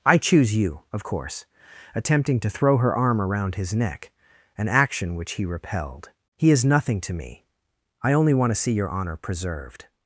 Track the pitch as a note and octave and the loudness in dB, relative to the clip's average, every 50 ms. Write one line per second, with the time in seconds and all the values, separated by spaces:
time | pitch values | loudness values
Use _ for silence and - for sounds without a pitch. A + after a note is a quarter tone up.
0 | _ C#3 E3+ D#3+ - - F#3 D#3 C3 G#2+ G#2+ A2 G#2 F2+ D2 - _ _ - G#2 | _ 4 4 4 4 4 4 4 4 4 2 0 0 -2 -4 -8 _ _ -10 -10
1 | - - G#2 D#2+ C2 C#2+ - - - _ _ _ - - - - - - - A#2 | -6 -6 -6 -6 -6 -8 -12 -14 -16 _ _ _ -20 -20 -20 -20 -20 -8 -8 -6
2 | - - D#3 D3 C#3 - C3+ A2+ - G#2 - - C#3+ C#3 C#3 B2 A#2+ B2 E2+ A2+ | 0 2 2 2 2 2 0 0 0 -4 -2 2 2 4 4 4 4 2 2 2
3 | B2+ B2 A#2 G#2+ G2 F#2+ G2+ G2+ G2 F#2+ F2 G2 F#2+ F2 G#2+ A2+ A#2+ F#2+ C#2 - | 2 2 2 2 0 0 0 -2 -2 -2 -4 -4 -6 -2 -2 -2 -2 -2 -4 -10
4 | - - _ _ _ _ _ _ _ _ _ - G#2+ A2 G#2 C3+ C#3 - - - | -16 -20 _ _ _ _ _ _ _ _ _ -6 -4 2 2 2 2 2 -2 -6
5 | G2 E2+ F2 E2+ E2 - - - G2+ E2+ F2 D#2 - - - F2+ D2+ C#2 C2 C2+ | -6 -6 -6 -6 -8 -8 -6 -6 -4 -4 -4 -8 -6 -6 -4 -4 -4 -6 -10 -16
6 | - - _ _ _ _ _ _ D#3+ D#3+ D3+ C3 A#2 C3+ D3 D3 - - A2+ F#2+ | -20 -20 _ _ _ _ _ _ 4 4 4 6 4 2 2 2 2 0 -4 -4
7 | - - F2+ E2 C2 B1 A#1+ _ _ _ _ _ _ _ _ _ _ _ _ _ | -4 -6 -8 -8 -8 -12 -16 _ _ _ _ _ _ _ _ _ _ _ _ _
8 | - B2+ C#3 D3+ D#3 D#3 C#3+ C3 B2 A#2 G#2+ - - B2+ A2+ G#2 G2 D#2+ D#2 F#2+ | -2 0 2 4 4 4 4 4 2 2 0 0 0 0 0 0 0 -2 -4 -4
9 | F#2 E2+ D#2+ - - - F#2+ E2 F#2 F2+ E2 D2 C2+ B1 - - - _ _ _ | -4 -6 -8 -8 -6 -8 -6 -4 -4 -6 -6 -6 -10 -14 -18 -20 -20 _ _ _
10 | _ | _